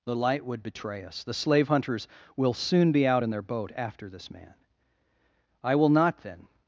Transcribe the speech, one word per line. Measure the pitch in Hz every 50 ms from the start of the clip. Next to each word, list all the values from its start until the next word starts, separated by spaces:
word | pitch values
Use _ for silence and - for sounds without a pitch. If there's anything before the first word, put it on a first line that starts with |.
| _
"The | 123 120
light | 120 120 123 135 147 -
would | 123 120 113 104
betray | 110 - - - 107 101 101 92
us. | 92 - - -
The | - 113
slave | - - 156 147 147 147
hunters | - 151 139 127 - 120 107 - _ - - - - _
will | - 131 127 117
soon | - - - 180 180 175 165
be | 147 147 139
out | 131 127 127
in | 120 113
their | 110 104
boat | 101 - 123 113 104 - -
after | - 120 117 - - 107 98
this | 92 90 - -
man." | - 90 85 - - _ _ _ _ _ _ _ _ _ _ _ _ _ _ _ _ _ _ _ _ _ -
"I | 123 135
will | 147 156 147
not, | 151 156 165 170 165 _
then." | - 101 90 87 - _ _ _ _